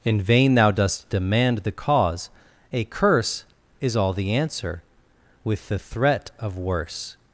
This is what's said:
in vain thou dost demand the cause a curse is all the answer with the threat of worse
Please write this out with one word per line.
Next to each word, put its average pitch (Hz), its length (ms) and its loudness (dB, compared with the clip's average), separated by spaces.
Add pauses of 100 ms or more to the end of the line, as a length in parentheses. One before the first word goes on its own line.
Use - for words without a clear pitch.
in 110 160 0
vain 123 360 4
thou 107 160 6
dost 98 400 -2
demand 107 480 0
the 101 120 -4
cause 95 600 -2 (400)
a 117 140 -4
curse - 580 0 (380)
is 117 160 -2
all 95 160 2
the 98 200 -2
answer 104 480 -4 (640)
with 107 240 -4
the 101 100 -2
threat 127 640 -2
of 98 160 -8
worse 90 640 -6 (160)